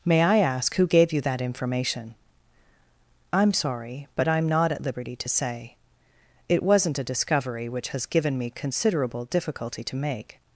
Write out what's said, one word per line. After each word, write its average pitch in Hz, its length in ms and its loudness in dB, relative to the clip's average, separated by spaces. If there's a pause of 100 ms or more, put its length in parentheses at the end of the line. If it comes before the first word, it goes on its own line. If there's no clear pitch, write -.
"May 165 200 4
I 196 140 4
ask 131 380 2
who 185 120 4
gave 165 260 6
you 147 80 0
that 127 200 -2
information?" 123 720 -4 (1160)
"I'm 202 220 4
sorry; 123 640 -4
but 135 120 2
I'm 160 220 2
not 160 220 2
at 147 100 -4
liberty 123 380 -6
to - 120 -8
say. 120 480 -4 (720)
It 170 140 2
wasn't 190 380 2
a 131 60 -4
discovery 123 640 -2
which 123 200 -6
has - 180 -6
given 147 320 0
me 120 120 -4
considerable 135 760 -2
difficulty - 600 -4
to - 120 -6
make." 135 420 -6 (160)